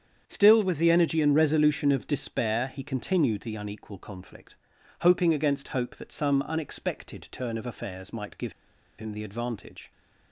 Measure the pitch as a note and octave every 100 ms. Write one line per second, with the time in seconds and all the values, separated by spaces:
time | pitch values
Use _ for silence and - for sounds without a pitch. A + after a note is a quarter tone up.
0 | _ _ _ - G#3 A3+ F#3 D3 E3 E3+
1 | E3 E3 D3 C#3+ D#3 D#3 D3+ - C#3+ C3+
2 | - C#3+ - - A2+ A2 C3 - C3 B2+
3 | - F#3 C3+ G#2 A#2 G#2+ G#2 G#2+ - G2
4 | - F#2 - - - - _ _ _ _
5 | F3 F3+ F3 D3+ D3 C#3 - C3 B2 -
6 | - - D3 C#3 - D#3+ D3+ - F#3 -
7 | - G2 - - B2 A2+ A#2 - A2 F#2
8 | F#2 A2+ G#2 - A#2+ - _ _ _ -
9 | A2 G#2 G#2+ G#2+ A#2+ A#2 F2 F#2 - _
10 | _ _ _